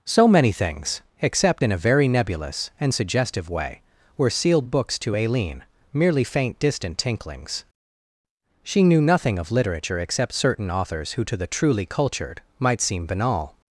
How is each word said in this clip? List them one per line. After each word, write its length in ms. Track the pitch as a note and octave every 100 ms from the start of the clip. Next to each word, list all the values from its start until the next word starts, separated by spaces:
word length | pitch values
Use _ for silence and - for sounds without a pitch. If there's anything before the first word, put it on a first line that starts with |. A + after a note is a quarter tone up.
So 240 | - - A#3
many 240 | F#3 B2
things, 520 | - F2 D#2 - - _ _
except 420 | C#3+ - F#3+ E3
in 120 | A#2+
a 40 | F#2
very 300 | A2 C#3 C3+
nebulous 640 | B2 A2 D#2+ C#2+ - - _
and 160 | C#3+
suggestive 560 | - F#2+ A#2+ B2+ - E2
way, 320 | E2+ C#2+ - _ _ _ -
were 120 | B2+
sealed 400 | - F3 E3 B2
books 300 | C#3 B2 -
to 180 | - G#2
Aileen, 480 | A2+ B2 F2+ C2 - _ _
merely 320 | C#3 F3+ C#3+ A#2+
faint, 340 | C#3+ B2+ -
distant 380 | D3 - F#2 D#2+
tinklings. 680 | B2+ A2 - C#2 C#2 - _ _ _ _ _ _ _ _ _ _
She 220 | - G3+
knew 180 | F3+ E3
nothing 380 | D3+ F3+ C3+ F#2+
of 120 | E2
literature 480 | A#2 G#2 E2 - F2+
except 340 | F2+ - B2
certain 360 | - C3+ A2+ G2
authors 440 | F#2 F#2 D#2+ D2+
who 100 | -
to 140 | A2 G2+
the 100 | G#2+
truly 380 | - D#3 A2 F#2+
cultured 560 | - C#3 - - - _ _
might 220 | B2+ A#2+
seem 240 | - F#2 E2+
banal. 500 | F#2+ A#2+ F#2+ D2+ _ _